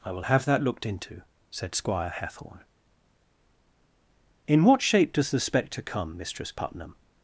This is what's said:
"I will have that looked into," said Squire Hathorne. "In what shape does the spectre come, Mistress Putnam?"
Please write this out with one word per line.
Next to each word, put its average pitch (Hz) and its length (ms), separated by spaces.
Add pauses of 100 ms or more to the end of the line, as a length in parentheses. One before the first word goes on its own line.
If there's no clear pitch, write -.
"I 98 80
will 92 120
have 131 240
that 139 180
looked - 220
into," - 380 (280)
said - 240
Squire 87 360
Hathorne. - 520 (1800)
"In 151 160
what 262 180
shape 196 320
does 143 160
the 135 100
spectre - 420
come, 85 360
Mistress - 340
Putnam?" - 440 (280)